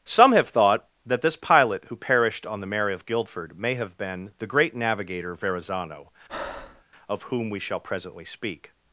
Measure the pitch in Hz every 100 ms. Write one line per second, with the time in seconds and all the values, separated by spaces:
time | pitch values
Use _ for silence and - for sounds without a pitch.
0 | - - 262 220 - 117 101 110 _ _
1 | 117 123 165 - - 160 123 95 - 113
2 | - 127 113 - 107 104 95 104 104 92
3 | - 117 113 92 82 82 117 127 104 90
4 | 98 92 98 _ 107 135 165 120 117 104
5 | 92 90 87 85 101 90 82 95 85 73
6 | 71 _ - - - - - - _ -
7 | - 101 - 123 113 101 - 92 - 95
8 | 90 90 82 - 107 76 - _ _